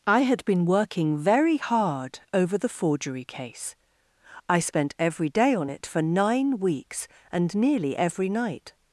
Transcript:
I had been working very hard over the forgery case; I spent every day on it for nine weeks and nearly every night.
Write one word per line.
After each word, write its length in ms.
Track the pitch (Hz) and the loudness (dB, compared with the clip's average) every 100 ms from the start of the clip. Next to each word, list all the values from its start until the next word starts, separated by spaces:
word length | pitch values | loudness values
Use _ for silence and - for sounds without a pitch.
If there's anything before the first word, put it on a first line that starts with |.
| - | 4
I 140 | 226 | 4
had 220 | 262 254 | 4 0
been 200 | - 185 | 2 2
working 500 | 175 190 208 185 156 | 4 2 0 0 0
very 420 | 151 156 240 320 302 | 2 2 4 4 0
hard 640 | - 233 196 139 131 - _ | 0 0 0 -2 -8 -14 _
over 240 | 190 180 196 | 0 0 0
the 120 | 247 | -4
forgery 540 | - 170 147 143 131 | -2 0 0 -4 -8
case; 520 | 123 - 123 - - - _ _ _ _ - - - | -10 -12 -12 -10 -14 -14 _ _ _ _ -20 -18 -2
I 100 | 175 | 0
spent 360 | - 160 143 - | 0 -2 -2 -2
every 320 | 165 160 156 | -2 0 -2
day 240 | 214 254 | 2 2
on 180 | 233 139 | 2 -4
it 160 | 139 | -8
for 160 | - 170 | -4 -2
nine 580 | 160 180 208 247 277 240 | 2 2 2 2 0 0
weeks 500 | 190 139 - - - - _ | 0 -2 -6 -14 -14 -18 _
and 200 | 175 175 | -2 0
nearly 440 | 208 254 277 139 - | 2 2 2 -2 -2
every 320 | 175 - 190 | -2 -2 -4
night. 460 | 214 240 135 - _ _ | -2 -4 -8 -14 _ _